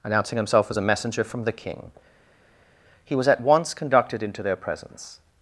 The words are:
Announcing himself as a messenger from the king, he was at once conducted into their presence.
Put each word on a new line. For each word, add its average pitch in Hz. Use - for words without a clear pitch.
Announcing 107
himself 110
as 110
a 104
messenger 107
from 120
the 110
king, -
he 147
was 131
at 143
once 151
conducted 123
into 104
their 95
presence. -